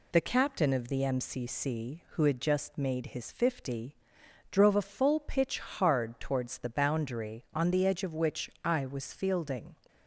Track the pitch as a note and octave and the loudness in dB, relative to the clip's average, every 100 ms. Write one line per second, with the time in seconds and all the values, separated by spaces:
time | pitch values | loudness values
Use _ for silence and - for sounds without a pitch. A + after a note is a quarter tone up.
0 | _ E3+ - B3 C#4 - D3 C3 A#2+ C3+ | _ 0 2 0 0 2 2 2 -2 -2
1 | C3+ C3 - C3 A#2+ - C#3 A#2 A#2 D#3 | 0 -2 -4 -6 -6 -6 -4 -4 -6 -10
2 | _ - D3 B2+ - D3 - - C#3 B2+ | _ 2 2 2 0 0 -2 -4 -2 -2
3 | B2 B2+ - - B3 - - A#2 B2 - | -4 -8 -10 0 0 0 -6 -4 -6 -14
4 | _ _ - - - G3 G#3 G3 - - | _ _ -20 -20 -4 4 6 4 -2 0
5 | C4+ D4+ - - C4+ - - - F3+ C3 | 2 2 0 0 0 -4 -10 0 2 4
6 | A2+ A#2 - C3 A#2+ - A#2+ C#3+ C#3+ D#3+ | 0 -6 -2 -2 -2 -6 -6 0 2 2
7 | C#3+ A#2+ G#2+ A2+ _ D#3 E3+ F#3 F#3+ F#3 | -2 -4 -6 -8 _ -2 0 2 2 0
8 | F3+ D#3 D#3+ - - _ E3+ D#3+ C3 C3+ | -4 0 -2 -2 -10 _ -2 0 -2 -6
9 | - - F#3+ F3+ C#3+ B2+ - - _ _ | -8 -4 -2 0 -2 -6 -8 -20 _ _